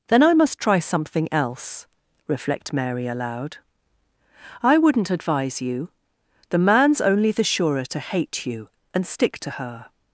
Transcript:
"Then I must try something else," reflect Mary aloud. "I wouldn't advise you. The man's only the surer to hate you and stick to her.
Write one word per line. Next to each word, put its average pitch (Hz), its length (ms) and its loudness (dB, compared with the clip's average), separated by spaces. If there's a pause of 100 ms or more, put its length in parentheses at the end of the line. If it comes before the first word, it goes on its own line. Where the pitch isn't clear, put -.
"Then 247 160 6
I 339 100 6
must 311 260 4
try 196 200 2
something 160 520 -2
else," 131 560 -6 (400)
reflect - 460 -4
Mary 127 340 -2
aloud. 120 500 -6 (1040)
"I 277 160 6
wouldn't 294 320 2
advise 143 520 -2
you. 127 280 -6 (600)
The 180 80 0
man's 240 420 4
only 208 320 2
the 214 120 -2
surer 147 420 -2
to 143 140 -8
hate - 460 -6
you 113 240 -8 (240)
and 185 140 -2
stick - 320 -2
to - 100 -10
her. 120 380 -12 (260)